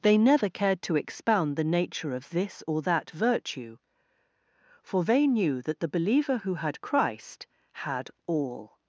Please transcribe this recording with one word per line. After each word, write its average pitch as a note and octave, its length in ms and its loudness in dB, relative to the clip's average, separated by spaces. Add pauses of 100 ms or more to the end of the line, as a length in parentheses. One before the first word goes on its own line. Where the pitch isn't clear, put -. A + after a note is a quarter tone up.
They G#3 160 6
never A#3 320 6
cared G3 340 0
to E3 120 0
expound D3+ 600 0
the D#3 80 -2
nature E3 500 -2
of B2+ 160 -8
this F#3 360 -4
or D#3 160 -2
that E3 280 -2
virtue; C3 680 -4 (1040)
for F#3 220 0
they C4+ 240 4
knew E3+ 340 2
that - 180 -4
the D#3+ 80 -2
believer A3+ 500 0
who F#3+ 180 -4
had D3+ 240 -4
Christ, - 680 -4 (280)
had C3 360 -6 (160)
all. B2 520 -4 (100)